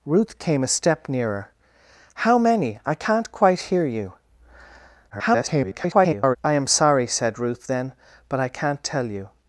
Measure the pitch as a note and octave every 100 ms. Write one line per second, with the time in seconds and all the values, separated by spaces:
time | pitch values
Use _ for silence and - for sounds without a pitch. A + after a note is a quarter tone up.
0 | - F3 A3 - - C#3+ C3 - F3 D#3
1 | - C3 A2+ G2+ F#2+ _ _ _ _ -
2 | _ - A3 A#3+ A#3 A3+ C3 G#2 - D#3
3 | - A3 A3+ - F#3+ F3+ - F3+ D3+ A2+
4 | F#2+ - _ _ _ - - - - _
5 | _ G2 A3 A#3+ - D3+ F#3 - F3+ G3+
6 | F#3 D3+ C3+ B2 D3+ D3 C3+ - D3+ C#3
7 | A#2+ - A#2+ A2 A#2+ A#2+ - B2+ C3 -
8 | _ - _ C3 B2+ - D3+ C#3+ - D3
9 | A#2+ G2+ G2 _